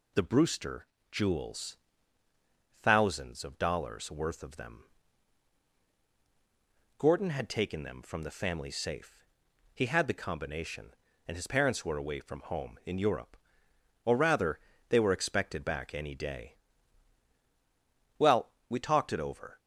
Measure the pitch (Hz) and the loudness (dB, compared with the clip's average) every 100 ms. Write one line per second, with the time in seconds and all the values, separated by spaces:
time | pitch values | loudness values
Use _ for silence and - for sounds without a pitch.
0 | _ - 85 120 165 - 71 64 - _ | _ 0 4 4 4 0 -8 -10 -16 _
1 | _ - 101 80 57 58 - - _ _ | _ 0 0 0 -4 -10 -12 -14 _ _
2 | _ _ _ _ _ _ _ _ 117 107 | _ _ _ _ _ _ _ _ 4 6
3 | 104 78 64 60 73 69 87 87 64 53 | 4 0 -10 -12 -14 -2 0 0 -4 -10
4 | - 76 80 - 71 - 57 57 - _ | -12 -4 -4 -4 -12 -12 -14 -16 -20 _
5 | _ _ _ _ _ _ _ _ _ _ | _ _ _ _ _ _ _ _ _ _
6 | _ _ _ _ _ _ _ _ _ _ | _ _ _ _ _ _ _ _ _ _
7 | 147 175 190 139 117 - 101 82 65 64 | 4 4 0 -4 -4 -2 -2 -2 -8 -12
8 | - 85 76 - 95 82 71 - - 64 | -10 -8 -8 -4 -4 -4 -6 -6 -6 -8
9 | - _ _ _ _ _ _ - 123 165 | -12 _ _ _ _ _ _ -4 0 2
10 | 135 - - 80 76 73 82 - 52 _ | 0 -4 -6 -6 -6 -6 -8 -10 -16 _
11 | _ _ - 85 - 131 143 113 85 73 | _ _ -10 -8 -2 2 2 0 -4 -4
12 | 71 71 - 76 - 85 62 - - 92 | -4 -8 -8 -14 -8 -8 -8 -12 -6 0
13 | 104 71 - - _ _ _ _ _ _ | 0 0 -6 -20 _ _ _ _ _ _
14 | - 120 160 143 85 73 _ _ _ 120 | 2 4 4 4 2 -2 _ _ _ 4
15 | 107 92 - 101 95 85 71 76 - 76 | 6 2 0 0 -2 -4 -4 -4 -4 -6
16 | 76 67 73 65 57 _ _ _ _ _ | -6 -6 -6 -6 -12 _ _ _ _ _
17 | _ _ _ _ _ _ _ _ _ _ | _ _ _ _ _ _ _ _ _ _
18 | _ _ 147 117 - _ _ 123 - 151 | _ _ 6 6 2 _ _ -4 2 2
19 | - 92 73 67 - - | 2 -4 -4 -6 -14 -18